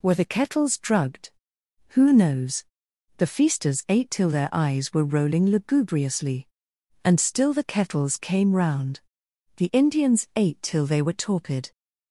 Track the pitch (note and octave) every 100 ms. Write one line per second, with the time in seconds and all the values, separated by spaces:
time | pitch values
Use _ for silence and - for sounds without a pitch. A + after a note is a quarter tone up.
0 | F#3 F3+ F3 G3+ C#4+ D4+ D4 - - G#3+
1 | C3 - - _ _ _ _ _ _ B3+
2 | C#4 C4 E3+ C3 B2+ - _ _ _ _
3 | _ - F3 - D4+ - D3 C3+ - G#3
4 | B3 - F3+ D3 C#3 E3 D3 C3+ C3+ D#3+
5 | D3 D3 D3 E3 F#3+ G#3 - C#4+ A3 D#3
6 | C#3 - C#3 B2+ - _ _ _ _ _
7 | F3+ F3 - - C#4 C#4+ - G#3 F#3 D3
8 | C#3+ - - F#3+ G3 F#3 E3+ C#3 C3+ C3+
9 | _ _ _ _ _ - F3+ B3+ D4 D4+
10 | C4+ A3+ - G#3+ G3 - - D#3+ C#3+ D3+
11 | D3+ - - F#3 - C3 - _ _ _
12 | _